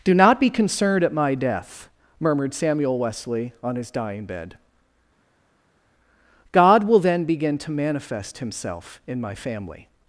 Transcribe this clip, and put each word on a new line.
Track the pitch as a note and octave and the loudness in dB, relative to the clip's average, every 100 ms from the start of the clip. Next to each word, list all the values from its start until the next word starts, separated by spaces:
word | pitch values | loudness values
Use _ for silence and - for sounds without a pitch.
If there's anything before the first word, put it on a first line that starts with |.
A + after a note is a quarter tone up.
Do | - | 4
not | F#3 G3 C4+ | 6 6 6
be | B3+ | 2
concerned | A#3 G#3 - G3+ G3 | 2 0 0 0 2
at | E3+ | 0
my | D3+ C#3+ | 0 0
death," | C3+ C3 F#2+ - - - _ _ _ | 0 -2 -2 -8 -20 -20 _ _ _
murmured | D#3+ C#3+ C#3 | 0 0 -2
Samuel | - D#3+ D3+ C#3 B2+ | -2 -2 0 0 0
Wesley | A#2+ A2 - A#2 B2 _ | -2 -6 -6 -4 -6 _
on | B2 | -6
his | B2 A#2 | -6 -6
dying | B2+ A2 G2+ | -8 -6 -8
bed." | G2+ F2+ E2+ - _ _ _ _ _ _ _ _ _ _ _ _ _ _ _ _ _ _ _ | -10 -10 -12 -18 _ _ _ _ _ _ _ _ _ _ _ _ _ _ _ _ _ _ _
God | F#3+ F3+ A3 | 6 8 6
will | G#3 A3 | 6 4
then | F3+ F3 | 4 0
begin | E3 D#3+ D3+ D3 | -2 -2 -2 -4
to | D#3+ | -4
manifest | D3 D3 D3 - A2 F#2+ - | -4 -2 -4 -6 -10 -10 -10
himself | A#2+ - G#2+ E2+ - - - | -10 -8 -10 -10 -14 -20 -10
in | B2+ | -8
my | A2 | -8
family." | G2 C3 G#2+ F#2 D2+ - _ | -8 -8 -8 -10 -14 -20 _